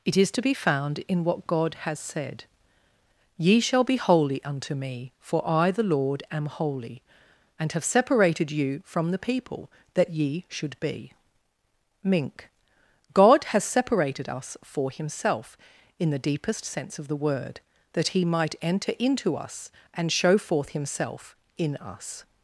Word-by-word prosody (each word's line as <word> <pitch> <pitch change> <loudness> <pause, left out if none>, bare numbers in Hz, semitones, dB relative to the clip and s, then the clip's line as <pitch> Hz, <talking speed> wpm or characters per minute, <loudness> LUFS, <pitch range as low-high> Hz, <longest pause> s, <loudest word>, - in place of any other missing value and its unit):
It 185 0 0
is 195 -1 +6
to 250 - -1
be 270 +2 +3
found 145 - 0
in 180 -3 0
what 175 +1 -2
God 160 -2 0
has 155 -2 -4
said, - - -8 0.9
'Ye 195 +8 +6
shall 255 +1 +4
be 260 +1 +1
holy 155 - +4
unto 140 +1 -6
me, 130 -2 -8
for 165 - -2
I 165 +3 +4
the 230 +4 0
Lord 140 -5 0
am 155 -1 -3
holy, 130 -6 -6 0.6
and 160 0 -3
have 165 -5 -3
separated 200 - +4
you 145 0 -2
from 170 -1 -2
the 190 - -1
people, 250 +5 -5 0.2
that 180 -2 +2
ye 155 +3 -2
should 150 -4 -7
be - - -6 0.9
MINK' 180 -9 -1 0.6
God 215 - +9
has 210 -5 +2
separated 150 - 0
us 130 - -8
for 135 -3 -3
Himself 150 +3 -4 0.4
in 165 -4 +1
the 140 0 -4
deepest 150 +10 -2
sense 205 - -7
of 155 -3 -10
the 150 - -2
word; 145 -3 -3 0.3
that 165 +3 0
He 185 - +4
might 165 -2 0
enter 180 +5 -1
into 255 +2 +1
us, - - -10 0.2
and 170 -2 -3
show 180 +5 +6
forth 155 -8 -2
Himself 145 -3 -6 0.2
in 155 -5 -2
us. - - -11
165 Hz, 160 wpm, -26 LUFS, 145-190 Hz, 0.9 s, God